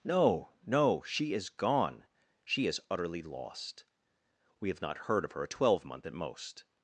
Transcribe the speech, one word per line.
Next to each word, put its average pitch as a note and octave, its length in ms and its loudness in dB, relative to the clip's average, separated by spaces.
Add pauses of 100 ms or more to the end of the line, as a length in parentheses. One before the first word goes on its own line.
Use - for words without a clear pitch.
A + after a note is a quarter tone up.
'No, C#3+ 460 4 (160)
no! A#2+ 380 4
she - 300 -2
is F#2 160 -4
gone, G2+ 560 0 (380)
she - 220 -2
is - 240 -2
utterly E2+ 320 -2
lost; C2+ 640 -12 (720)
We G2+ 100 -2
have F2 120 -4
not D2 240 -4
heard G#2+ 180 2
of D2+ 100 -8
her C#2+ 120 -6
a - 40 -6
twelvemonth F2 640 0
at - 80 -8
most! - 520 -10 (180)